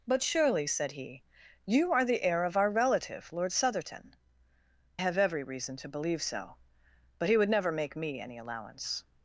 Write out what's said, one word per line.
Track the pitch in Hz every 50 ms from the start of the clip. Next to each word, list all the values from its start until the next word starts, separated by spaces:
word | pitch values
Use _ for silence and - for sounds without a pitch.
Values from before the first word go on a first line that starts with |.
| _
"But | 233 254 262 -
surely," | - - 330 311 277 208 160 147
said | 147 - - 147 139 139
he, | 143 131 123 127 135 - _ _ - - - - _ _
"you | - 214 277 339 359 320
are | 247 254
the | 240 247 - -
heir | 180 170 170 175
of | 175 175
our | 196 202 208
relative, | 208 220 247 269 240 180 - - - - - -
Lord | 156 175 180 185
Southerton?" | - - 269 254 214 185 156 - - - - - - _ _ _ _ _ _ _ _ _ _ _ _ _ _ _ _
"have | - 185 185 170 190
every | - 175 170 151 135
reason | 131 131 127 - - 131
to | 131 - 143 139
believe | 147 151 170 170 151
so, | - - 123 104 95 - - _ - _ _ _ _ - _ _ _ _ _ _
but | - 185
he | 226
would | 220 208 196
never | 220 208 180 180
make | 160 156 151 139 -
me | 156 160 156 135 120
any | 104 123 120 117
allowance." | 117 117 117 113 107 - - 131 - - - - - _ _ _